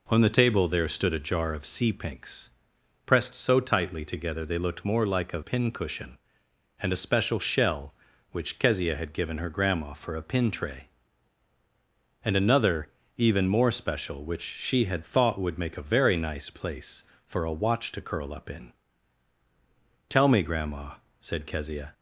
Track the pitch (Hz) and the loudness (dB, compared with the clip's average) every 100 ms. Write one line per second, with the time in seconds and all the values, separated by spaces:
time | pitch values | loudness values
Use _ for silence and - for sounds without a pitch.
0 | - 113 107 113 123 104 87 87 80 - | 4 4 6 6 6 6 4 2 0 0
1 | 92 80 73 87 82 78 - - 120 101 | 0 0 -2 -2 -2 -4 -6 0 0 0
2 | 85 67 - - - _ _ _ _ _ | -8 -10 -12 -14 -14 _ _ _ _ _
3 | - 127 117 - - 131 131 101 82 82 | 2 4 4 -4 2 2 4 0 0 -4
4 | 78 82 82 80 80 85 87 85 101 113 | -6 -6 -4 -4 -2 -2 -2 -2 -2 0
5 | 107 95 90 82 - 123 120 - 80 - | 0 0 -2 -6 -4 -2 -2 -4 -8 -6
6 | - - _ _ _ _ _ _ 95 92 | -12 -16 _ _ _ _ _ _ -2 -2
7 | - 117 - 110 - - 107 73 76 _ | 0 0 0 -2 0 2 2 0 -8 _
8 | _ _ _ 90 80 - 127 98 85 78 | _ _ _ -8 -8 0 2 4 0 -2
9 | 80 82 80 80 85 78 98 87 73 71 | -4 -4 -4 -4 -4 0 0 0 -4 -10
10 | - 80 - 127 117 - 73 69 - _ | -8 -8 -2 0 0 -2 -6 -8 -18 _
11 | _ _ _ _ _ _ _ _ _ _ | _ _ _ _ _ _ _ _ _ _
12 | _ _ 107 98 101 135 107 80 - _ | _ _ 0 2 4 4 4 2 -4 _
13 | _ - 117 98 92 107 123 - - 73 | _ 2 2 4 2 4 2 2 -2 -4
14 | - 71 76 85 - - - 131 101 87 | -6 -8 -6 -6 -6 -8 -2 0 0 -2
15 | - 131 120 101 90 80 82 - 76 117 | 0 2 2 2 -4 -2 -6 -6 0 2
16 | 131 87 80 73 - - 90 71 - - | 4 2 -2 -6 -10 -8 -8 -8 -10 -14
17 | - _ _ 92 82 80 107 117 - - | -16 _ _ -4 -2 -2 0 -2 -4 -8
18 | - 82 71 71 - 60 60 _ _ _ | -6 -6 -6 -10 -10 -12 -14 _ _ _
19 | _ _ _ _ _ _ _ _ _ _ | _ _ _ _ _ _ _ _ _ _
20 | _ 135 139 113 80 80 78 71 71 - | _ 4 6 6 4 -2 -2 -6 -10 -14
21 | _ _ - 82 73 80 76 76 73 _ | _ _ -6 -6 -4 -6 -4 -8 -10 _